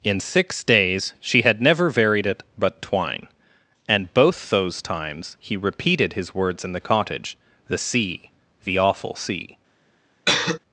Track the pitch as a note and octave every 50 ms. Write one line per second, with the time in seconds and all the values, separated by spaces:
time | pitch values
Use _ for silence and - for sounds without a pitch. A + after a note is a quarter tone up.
0 | - G#2+ G2+ F#2+ - - - F3+ F3+ - - - - - A#2+ G#2+ F#2+ F2+ F#2 F#2+
1 | - - - _ - - - B2 A#2 B2 A2 G#2+ A#2+ C#3+ E3 D#3 F3+ E3 A#2+ A#2+
2 | A2 G#2+ G#2+ G#2 G2+ G2+ F#2+ - - _ _ - G2+ F#2+ - _ - - - F#2+
3 | F2 C#2+ A1+ - - - _ _ _ _ _ _ _ _ _ _ _ - G#2+ G2+
4 | F#2+ F2+ _ B2 C#3 E3+ F3 - - - A2 G2 F#2+ F2+ E2+ - - - F#2 E2
5 | D#2 D#2 D2 D#2+ E2+ - - _ - - G#2+ F#2+ G2 G2 - - - F3 F3+ E3
6 | A2+ E2+ - G2+ F2+ - - F#2+ F#2 F#2 F2+ - - F#2 F2+ F2+ _ - A2 G#2+
7 | G2 - - - - - - _ _ _ _ _ _ - F2+ - - - - B2
8 | G#2+ F#2 E2 - - _ _ _ _ _ _ _ _ - F#2 F#2 F#2+ G2 F#2+ -
9 | - - - - - - G2+ E2 - - - _ _ _ _ _ _ _ _ _
10 | _ _ _ _ _ - - - - E3 D#3+ - _ _